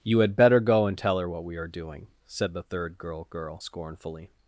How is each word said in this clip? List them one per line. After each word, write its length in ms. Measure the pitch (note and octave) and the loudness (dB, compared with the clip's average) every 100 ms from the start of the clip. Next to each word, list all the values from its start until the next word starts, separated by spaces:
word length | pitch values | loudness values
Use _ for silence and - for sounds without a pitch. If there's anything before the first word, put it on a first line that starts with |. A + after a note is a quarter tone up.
"You 160 | A2+ A2+ | 2 4
had 160 | G#2+ | 4
better 240 | G2+ B2 B2 | 6 8 8
go 280 | A2+ A2 G#2 | 6 4 4
and 100 | F#2 | 0
tell 220 | G2+ F#2 | -2 -2
her 100 | F2 | -2
what 140 | E2+ | -6
we 140 | E2+ E2+ | -8 -8
are 100 | E2 | -10
doing," 400 | E2+ D#2+ D2+ F#2+ _ | -10 -12 -14 -18 _
said 280 | _ - G2 | _ -6 -4
the 100 | F2 | -4
third 340 | - F#2 E2+ E2+ | -8 -6 -6 -8
girl 280 | E2+ D#2+ D#2+ | -10 -10 -10
girl 320 | E2+ D#2+ D#2+ | -10 -10 -12
scornfully. 720 | - F2 D#2+ D#2+ E2+ D#2+ E2+ _ | -12 -10 -12 -10 -12 -12 -16 _